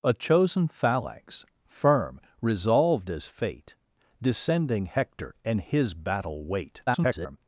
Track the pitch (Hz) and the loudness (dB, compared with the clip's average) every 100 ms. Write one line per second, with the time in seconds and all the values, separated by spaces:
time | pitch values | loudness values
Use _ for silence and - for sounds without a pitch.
0 | 131 120 - 165 185 190 160 - 117 127 | 0 -2 2 4 4 2 0 0 0 0
1 | 73 - - - - _ _ - 143 143 | -4 -12 -18 -20 -20 _ _ 2 4 4
2 | 73 65 _ _ 113 104 101 117 170 139 | 0 -10 _ _ -2 0 2 4 4 0
3 | 92 80 - - 107 64 - - _ _ | -2 -8 -10 -6 -6 -6 -20 -20 _ _
4 | _ _ 127 117 - 170 151 110 92 - | _ _ -2 0 0 0 0 -2 0 -2
5 | 127 - - - 113 110 - 147 123 82 | -4 -6 -14 -8 -2 -2 0 0 0 -2
6 | 78 98 87 76 76 95 73 - - 123 | -4 -4 -4 -8 -4 -4 -6 -6 -2 0
7 | 127 98 82 71 | 0 -2 -8 -10